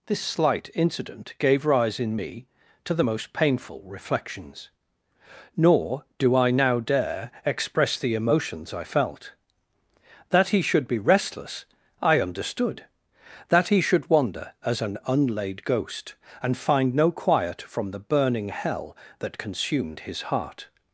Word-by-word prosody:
This 210 -2 -1
slight 150 -5 0
incident 165 -1 -3
gave 135 0 +3
rise 120 -7 +2
in 110 -3 -2
me 115 +3 -7 0.4
to 170 - -1
the 165 - +3
most 110 -6 -2
painful 140 -6 0
reflections; 70 - -7 0.9
nor 160 -5 +4
do 130 -2 +4
I 125 -1 +5
now 125 -1 +3
dare 130 +4 -1 0.2
express - - +1
the 120 - -2
emotions 110 - -1
I - - -6
felt. - - -2 1.0
That 190 +1 +5
he 200 0 +3
should 145 -5 +1
be 120 -2 -1
restless 100 - +1 0.3
I - - +5
understood; 90 -1 -4 0.6
that 175 +1 +5
he 200 -2 +5
should 175 0 +1
wander 130 - +2
as 120 -1 -1
an 105 -1 -5
unlaid 105 -8 -1
ghost - - -3 0.3
and 125 0 -1
find 135 -3 +2
no 155 +5 +4
quiet - - 0
from 100 - -6
the 100 +1 -9
burning 120 -2 0
hell - - -5 0.2
that - - -8
consumed 80 -1 -3
his - - -7
heart. - - -5
130 Hz, 140 wpm, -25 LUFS, 110-155 Hz, 1.0 s, I